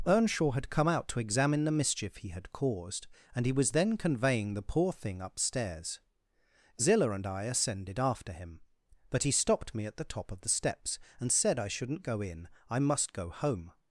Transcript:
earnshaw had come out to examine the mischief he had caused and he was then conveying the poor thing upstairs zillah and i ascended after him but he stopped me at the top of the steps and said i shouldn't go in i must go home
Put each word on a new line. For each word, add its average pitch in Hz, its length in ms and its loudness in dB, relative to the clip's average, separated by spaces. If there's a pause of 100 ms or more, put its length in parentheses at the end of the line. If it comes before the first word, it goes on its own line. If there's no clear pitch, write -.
earnshaw 190 440 4
had - 200 -4
come 151 160 4
out 165 220 2
to - 100 -2
examine 135 440 2
the 156 80 0
mischief 143 460 0
he 101 120 -10
had 92 220 -10
caused 95 540 -4 (300)
and 123 100 0
he 131 60 2
was 131 200 2
then 202 260 2
conveying 117 580 0
the 101 80 -6
poor 175 280 0
thing 95 300 -6
upstairs 92 800 -4 (800)
zillah 175 320 4
and 98 160 -4
i 98 160 -4
ascended 98 560 -2
after 127 320 0
him 85 300 -12 (500)
but 131 100 2
he 143 100 4
stopped - 440 2
me 107 100 -2
at 107 120 -8
the - 120 -8
top - 220 -8
of 95 100 -8
the - 80 -4
steps - 480 0 (220)
and 123 120 0
said 175 280 4
i 104 80 -4
shouldn't 127 340 -4
go 113 180 -2
in 87 300 -6 (180)
i 120 120 0
must 143 340 2
go 87 160 -6
home 92 440 -2 (160)